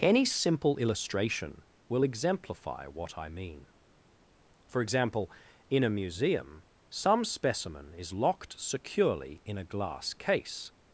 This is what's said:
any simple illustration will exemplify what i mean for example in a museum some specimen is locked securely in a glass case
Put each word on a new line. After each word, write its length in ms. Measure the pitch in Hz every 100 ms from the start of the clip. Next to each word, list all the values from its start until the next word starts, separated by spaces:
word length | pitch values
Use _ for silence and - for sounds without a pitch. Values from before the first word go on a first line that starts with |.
any 240 | 175 240
simple 520 | 262 - 170 160 151 143
illustration 840 | 117 104 - 98 110 - 76 - - _ _
will 160 | 123
exemplify 840 | 135 107 160 185 - - 73 64 69
what 320 | 73 82 -
i 100 | 80
mean 380 | 85 92 73 67 _ _ _ _ _ _ _ _ _ _
for 140 | 127
example 500 | 110 123 120 110 95 - - - _
in 140 | 135
a 60 | 120
museum 720 | 104 95 85 156 139 69 78 - _ _
some 360 | - 190 226
specimen 720 | 226 - 135 - 92 76 71 82
is 160 | 85
locked 460 | 95 143 185 - -
securely 840 | - 131 - - 180 82 67 76 -
in 120 | 101
a 60 |
glass 500 | 90 101 95 67 -
case 580 | - - 185 - - - _ _